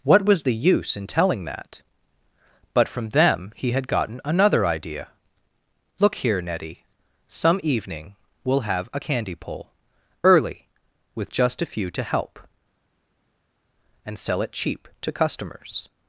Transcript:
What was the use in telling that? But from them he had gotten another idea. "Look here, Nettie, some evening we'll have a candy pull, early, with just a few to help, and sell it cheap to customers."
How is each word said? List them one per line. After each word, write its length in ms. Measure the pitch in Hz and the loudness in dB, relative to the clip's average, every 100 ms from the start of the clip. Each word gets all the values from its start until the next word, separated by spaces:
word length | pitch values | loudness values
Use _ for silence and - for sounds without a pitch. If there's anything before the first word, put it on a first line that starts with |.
What 220 | - 202 | 6 6
was 180 | 202 185 | 6 2
the 100 | 131 | 2
use 440 | 113 151 143 - 104 | 2 2 2 0 -6
in 80 | |
telling 400 | 98 - 185 117 | -2 2 2 0
that? 360 | 82 - - - _ _ _ _ _ _ _ _ _ | -4 -10 -12 -20 _ _ _ _ _ _ _ _ _
But 140 | - - | 2 2
from 220 | - 113 | -2 -2
them 420 | 135 165 90 98 | 4 4 2 -6
he 180 | - 127 | -6 -2
had 160 | 123 135 | -2 0
gotten 340 | 90 - 123 | -2 -2 -4
another 420 | - 175 202 139 92 | -2 2 4 4 2
idea. 420 | 82 85 73 - _ _ _ _ _ _ _ _ _ | 0 -4 -10 -10 _ _ _ _ _ _ _ _ _
"Look 180 | 202 - | 0 2
here, 240 | 123 95 | 0 0
Nettie, 460 | 87 82 82 - _ _ _ _ - | -2 -6 -8 -12 _ _ _ _ -6
some 340 | - 165 185 | 0 2 2
evening 500 | 156 123 98 80 80 - _ _ | 0 -2 -2 -10 -10 -20 _ _
we'll 160 | 127 135 | -2 0
have 280 | 107 92 - | 0 -2 -2
a 60 | 143 | -8
candy 360 | - 127 104 | -4 -4 -4
pull, 360 | 90 - 80 - _ _ _ _ _ | -8 -10 -10 -12 _ _ _ _ _
early, 440 | 185 175 104 - _ _ _ _ _ | 4 6 4 -8 _ _ _ _ _
with 160 | - 101 | -8 -4
just 320 | - 123 - | 2 2 2
a 40 | 165 | -4
few 220 | - 92 | -4 -4
to 120 | - | -4
help, 360 | - 117 - - - _ _ _ _ _ _ _ _ _ _ _ _ _ _ _ | -2 -2 -2 -14 -20 _ _ _ _ _ _ _ _ _ _ _ _ _ _ _
and 120 | - 104 | -10 -6
sell 240 | - 92 | -2 -2
it 100 | 113 | -2
cheap 360 | - 156 - - _ | -4 -6 -6 -12 _
to 100 | - | -8
customers." 760 | - 156 - 90 - - - - _ | 0 -2 -2 -10 -10 -10 -10 -10 _